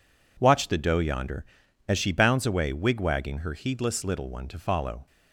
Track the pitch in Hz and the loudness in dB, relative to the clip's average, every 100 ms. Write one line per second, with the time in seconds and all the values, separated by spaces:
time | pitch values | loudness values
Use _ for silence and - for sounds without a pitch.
0 | _ _ _ - 127 139 - 87 80 85 | _ _ _ 2 4 4 2 0 2 2
1 | 78 65 65 67 - _ _ _ - 98 | 0 -2 -6 -8 -12 _ _ _ -2 0
2 | 104 85 110 131 117 90 76 71 107 117 | 0 4 4 4 0 0 0 0 0 2
3 | 87 69 65 71 80 73 131 127 120 113 | 0 0 -2 -6 -6 -6 -6 -2 -4 -2
4 | 92 80 65 62 65 85 - 87 65 57 | -4 -4 -4 -8 -10 -8 -2 -2 -2 -8
5 | - _ _ | -14 _ _